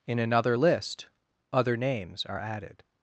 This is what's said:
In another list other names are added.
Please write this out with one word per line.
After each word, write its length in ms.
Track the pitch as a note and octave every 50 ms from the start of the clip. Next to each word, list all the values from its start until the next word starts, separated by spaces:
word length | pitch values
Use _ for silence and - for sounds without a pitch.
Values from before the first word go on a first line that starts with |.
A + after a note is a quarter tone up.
| _
In 120 | - A#2+ A#2
another 380 | A#2 A2+ A#2+ A#2+ A2+ B2 A#2+
list 520 | A#2+ C#3+ F3 D3 G#2 - - - - - _ _ _ _ _ _ _ _ _
other 240 | - C3 B2 B2 A#2+
names 480 | A#2 B2 C3+ C3 G#2+ F2+ E2+ - - -
are 140 | - G2 -
added. 440 | G2+ A2 A2 G#2+ F#2+ - - - _ _ _ _